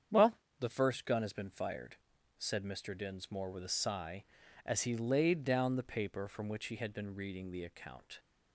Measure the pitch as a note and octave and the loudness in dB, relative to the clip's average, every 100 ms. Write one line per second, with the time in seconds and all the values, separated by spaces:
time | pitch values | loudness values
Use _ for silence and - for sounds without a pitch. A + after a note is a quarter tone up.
0 | _ F#3+ A3+ - _ _ A#2+ - C3+ B2 | _ 8 8 8 _ _ -4 2 2 2
1 | - A#2 G#2+ - G2 - F#2+ D#2 B1 - | 0 0 0 -4 -8 -4 -4 -4 -10 -16
2 | _ _ _ _ - G#2+ G2 G2 - F#2+ | _ _ _ _ -4 -2 -2 -6 -6 -4
3 | G2+ F#2+ - G2 F#2+ F#2 F#2 - A#2 G2 | -4 -6 -6 -4 -4 -6 -4 -2 0 -2
4 | E2 F#2+ - - - - - G#2+ B2 A2+ | -4 -8 -12 -20 -20 -12 -2 0 0 0
5 | A#2 C3+ E3 F3 C3 B2+ B2+ B2+ - A#2 | 2 4 4 2 2 2 4 0 -2 -4
6 | G2+ G2 G2+ - G#2+ G#2+ - A2 A2+ G#2 | -2 -4 -6 -6 -4 -4 -6 -4 -4 -4
7 | G2+ G2 G2 F#2 F#2 F2+ E2+ - C#2 B1+ | -6 -6 -6 -6 -6 -6 -6 -10 -14 -14
8 | _ - _ _ _ | _ -20 _ _ _